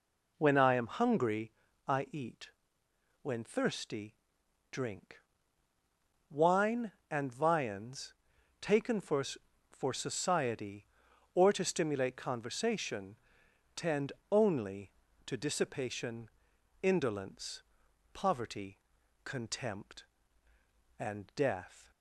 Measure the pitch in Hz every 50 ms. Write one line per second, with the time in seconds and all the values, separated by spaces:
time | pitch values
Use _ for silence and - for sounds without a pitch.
0 | _ _ _ _ _ _ _ _ 156 147 139 143 131 131 127 123 120 107 - -
1 | 240 247 233 156 123 113 107 110 113 110 _ _ _ _ _ _ _ - 139 135
2 | - - - 151 127 110 - _ - - _ _ _ _ _ _ _ _ _ _
3 | _ _ _ _ _ 151 123 113 113 - - 262 269 196 - - - _ - 110
4 | 104 107 _ _ _ _ _ _ _ _ _ _ _ _ - 135 131 117 98 87
5 | _ _ - - _ _ _ _ _ _ _ _ _ _ _ _ _ _ _ _
6 | _ _ _ _ _ _ 156 143 160 175 185 190 208 214 233 240 233 202 _ _
7 | _ _ 156 147 139 135 120 127 156 160 170 156 135 110 101 98 107 120 135 -
8 | - - _ _ _ _ _ _ _ _ _ _ - - 202 220 - - 233 202
9 | - - 156 139 135 - - - _ _ _ _ _ _ - - - 131 120 -
10 | - 147 - - - 190 180 165 139 120 110 - 107 101 101 104 _ _ _ _
11 | _ _ _ _ _ _ _ 180 180 202 196 - 180 - - - 170 156 147 131
12 | 127 127 - - - 151 127 117 110 120 - - - 233 226 180 - - 127 104
13 | 95 95 110 _ _ _ _ _ _ _ _ _ _ _ _ - - 170 151 143
14 | 139 135 - _ _ _ 202 208 220 208 170 131 104 95 98 98 101 - _ _
15 | _ _ _ _ - - 139 117 120 147 - - - - - 147 131 120 - -
16 | - 123 113 117 113 - _ _ _ _ _ _ _ _ _ _ - 190 190 175
17 | 143 120 104 101 95 - - - - - - - _ _ _ _ _ _ _ _
18 | _ _ _ - - 190 180 123 110 - - 107 98 98 98 _ _ _ _ _
19 | _ _ _ _ _ - - 131 117 107 - - 127 117 98 101 110 _ - -
20 | - _ _ _ _ _ _ _ _ _ _ _ _ _ _ _ _ _ _ -
21 | 131 110 104 104 95 - _ - 143 131 101 92 90 - - - - - _ _